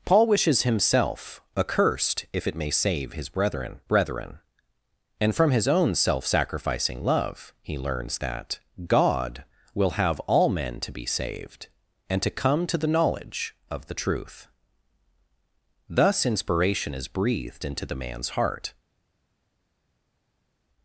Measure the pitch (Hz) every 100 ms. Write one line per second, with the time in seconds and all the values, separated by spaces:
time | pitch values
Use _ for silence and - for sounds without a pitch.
0 | - 202 226 202 165 135 127 110 - 127
1 | 73 53 - - _ - - - 190 127
2 | - - - 92 95 80 76 - 101 80
3 | 65 78 69 92 101 - - - _ 107
4 | 85 60 50 - _ _ _ _ _ _
5 | _ _ 107 107 160 127 104 175 147 87
6 | - 67 - 85 71 78 76 62 - 62
7 | 92 151 55 - - _ - 73 67 64
8 | 58 - 65 58 53 - _ - 90 120
9 | 170 69 62 62 - _ _ 101 92 82
10 | 90 78 - 127 175 87 65 57 - 58
11 | 58 - 62 50 50 - - _ _ _
12 | _ 95 107 - 131 147 175 160 151 160
13 | 147 73 - - - _ _ 73 - -
14 | - 71 50 - - _ _ _ _ _
15 | _ _ _ _ _ _ _ _ _ 85
16 | 170 - 131 110 - 85 92 101 - 67
17 | 62 92 110 98 60 - 76 73 69 65
18 | 62 58 60 - 104 50 - _ _ _
19 | _ _ _ _ _ _ _ _ _ _
20 | _ _ _ _ _ _ _ _